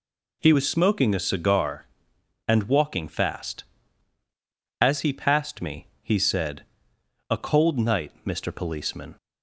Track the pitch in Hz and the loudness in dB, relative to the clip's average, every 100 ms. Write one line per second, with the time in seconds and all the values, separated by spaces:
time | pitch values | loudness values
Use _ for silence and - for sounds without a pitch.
0 | _ _ _ _ 160 151 - - 185 214 | _ _ _ _ 6 6 2 2 2 4
1 | 120 98 - 92 90 98 73 71 _ _ | 2 2 -2 0 2 2 0 -6 _ _
2 | _ _ _ _ - 110 104 139 147 90 | _ _ _ _ 2 2 4 0 0 -4
3 | 78 - 90 - - - - _ _ _ | -6 -2 -2 -4 -12 -14 -18 _ _ _
4 | _ _ _ _ _ _ _ _ 127 147 | _ _ _ _ _ _ _ _ 0 2
5 | 147 135 - 147 143 - 82 73 - _ | -4 -2 0 0 -2 -8 -8 -8 -14 _
6 | - 104 - 92 78 73 - _ _ _ | -2 0 0 -2 -4 -8 -16 _ _ _
7 | _ _ _ 110 - 147 165 139 113 101 | _ _ _ -6 2 2 2 0 0 0
8 | 76 _ - 87 - - 85 78 - - | -4 _ -6 -4 -6 -6 -6 -4 -6 -10
9 | 73 - _ _ | -14 -16 _ _